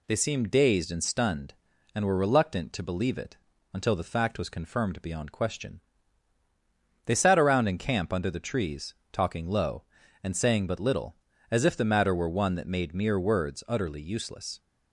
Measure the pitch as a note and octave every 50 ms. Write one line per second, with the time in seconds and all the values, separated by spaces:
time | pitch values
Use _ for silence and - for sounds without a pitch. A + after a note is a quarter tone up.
0 | _ - A2 - - D3+ D3 C3+ A#2 F#2+ - C3 C#3+ C3 G#2 F2+ D#2 - F2 E2+
1 | - - - - A#2+ G#2+ E2 C#2+ C#2 - - _ _ _ _ _ _ _ _ G#2+
2 | G#2 G2 F#2+ F#2 F#2+ G2+ B2 D3+ D#3 - - - - G2 - - F#2 E2+ F2+ F2
3 | A#2 C3 - - - - - _ _ _ _ _ _ _ - F#2+ - A#2+ G#2+ E2
4 | E2+ - - A#2 A2+ A2+ - - F2 - - E2+ E2 - - A#2+ A2+ G2 E2+ -
5 | - E2 D#2+ D#2 D2+ D2 - - A#2 G#2+ - - - - - F2 _ _ _ _
6 | _ _ _ _ _ _ _ _ _ _ _ _ _ _ _ _ _ _ _ _
7 | _ - A#2 - - F3+ F#3+ E3+ D3 C#3+ C3+ B2+ A2+ G#2 F2+ F2 - - C3 G#2
8 | E2+ - F#2 F#2 F2 F#2+ D#2+ E2+ - - - C3+ G2+ D#2 C#2+ C#2+ - - - _
9 | _ _ - - F#2 F2 - E2+ E2 F2 G2+ G#2 F2 C#2+ A1 A#1+ _ _ _ _
10 | - _ _ _ - F#2+ F#2 - - B2 A2+ G#2 G2 F2 F#2 E2+ F#2+ B2+ C3 E2
11 | G#1+ - - _ _ _ _ _ _ _ A2+ A#2+ B2+ F3 - - A#2+ G#2+ G#2+ G#2
12 | G2 G2 F#2 F2 E2+ E2 E2+ G2 G2+ F#2+ F#2 E2+ - - F#2 F2+ F2 D2+ D#2+ F#2
13 | G#2 G#2+ G#2 F#2+ F2 G2+ A2+ F#2+ D#2+ C#2+ C#2 - - - A#2 A2+ F#2+ D#2+ D2 D2+
14 | D2+ D#2+ G#2 A2+ - - - - - - - - _ _ _ _ _ _